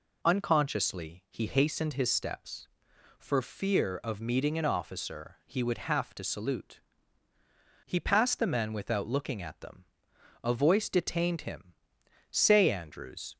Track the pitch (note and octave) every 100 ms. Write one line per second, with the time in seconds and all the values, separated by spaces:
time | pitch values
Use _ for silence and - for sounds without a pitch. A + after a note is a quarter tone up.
0 | _ _ E3+ G3 - D#3 C#3+ G#2 - F#2
1 | D#2+ F2 _ - G#2+ C3+ C#3+ - D#3 C3
2 | B2 - F2 - - - - _ _ _
3 | - _ - C#3 - - G3 F#3+ G2+ F#2
4 | A2+ G#2 A2+ B2 C#3+ D#3+ D#3 F#2 - F#2
5 | - D#2 D#2 - _ B2+ A#2+ A2+ - D3
6 | - - - - A2+ A#2+ - - _ _
7 | _ _ _ _ _ _ _ _ _ F3+
8 | - G3+ B3 - G#3+ B2 A2 A2 - G#2+
9 | G2 C3+ - A2 E2+ - - - - _
10 | _ _ - _ A#2+ A#2+ D3 G3+ - F3+
11 | - E3+ F3 E3+ - - - _ _ _
12 | _ _ _ - - G#3 F3 F#2+ D#2+ D2+
13 | C2 - -